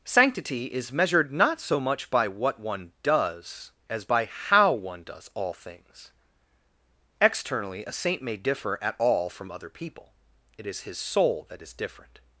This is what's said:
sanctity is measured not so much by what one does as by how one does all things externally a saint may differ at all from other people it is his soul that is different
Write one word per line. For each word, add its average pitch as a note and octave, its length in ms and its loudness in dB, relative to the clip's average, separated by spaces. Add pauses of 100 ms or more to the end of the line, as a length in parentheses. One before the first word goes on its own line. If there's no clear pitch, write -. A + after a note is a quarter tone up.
sanctity F#3 600 2
is B2 260 -6
measured D#3 400 2
not F3+ 280 2
so D3+ 200 0
much C3 300 -2
by A#2 180 4
what G#2+ 320 -2
one G2 340 -6 (100)
does F#2 680 0 (180)
as A2 160 -6
by A#2 200 2
how G3+ 460 4
one F#2 320 -6
does - 300 -16
all F#2+ 200 -2
things - 580 -18 (1080)
externally G#2+ 640 0
a - 60 -8
saint - 300 -4
may A#2 160 -6
differ G2+ 440 -2
at G#2+ 160 -2
all G2+ 320 4
from F#2+ 220 -12
other F2 180 -12
people - 440 -14 (440)
it G#2 80 -16
is G2 160 -8
his F#2 160 -12
soul B2 520 2
that F2+ 120 -16
is E2 120 -18
different - 480 -10 (180)